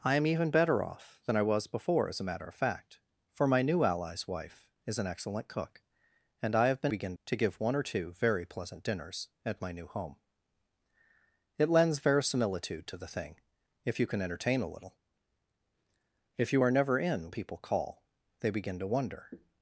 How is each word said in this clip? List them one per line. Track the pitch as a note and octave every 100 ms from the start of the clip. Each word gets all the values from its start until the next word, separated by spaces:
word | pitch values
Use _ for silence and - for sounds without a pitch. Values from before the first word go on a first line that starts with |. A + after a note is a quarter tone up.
I | -
am | C#3+
even | D3+ D#3+ D#3+
better | D#3 E3 A#2
off | F2+ - - -
than | -
I | A2
was | G#2 G#2+ -
before, | A#2 - E3+ F#2+
as | E2+
a |
matter | F#2+ F2
of | F2+
fact, | - C3 - _ - _ _ _
for | - C#3
my | B2+
new | C3 F3
ally's | A2+ F2 E2+ E2+ -
wife | F2 D#2+ - _ _ -
is | G#2+
an |
excellent | F#2+ E2+ - G#2 -
cook, | - - - _ _ _ _ _ _
and | A2
I | A2 B2
have | C3
been | D3+
begin | G#2 F#2+ F2+
to | - A2+
give | A2 -
one | A2
or | C#3+
two | - G#2 E2+
very | F2 A#2+ G2
pleasant | F2 - F2 D#2
dinners | - F#2+ D#2 - - _ A#2
at | G#2
my | F#2
new | F2 E2
home. | G#2+ E2 C#2 _ _ _ _ _ _ _ _ _ _ _ _ _ -
It | D#3
lends | E3 E3 D3
verisimilitude | D3 C#3 - B2+ A2 F2+ - D#2+ -
to | F2+
the | F2+
thing | - D2+ D#2+ _ _ _ _ -
if | A#2
you | A#2+
can | G#2
entertain | F2+ F2 B2 C3
a | F2
little. | D#2+ F2+ _ _ _ _ _ _ _ _ _ _ _ _ _ _ -
If | A#2+
you | C3+
are | B2+
never | B2+ C#3 B2+
in | F3 A#2+ E2
people | A2 G2 -
call, | - G2 D2 - _ _ _ _
they | A2
begin | G#2 G2 F#2
to | F#2+
wonder. | B2+ A#2+ - - - _ _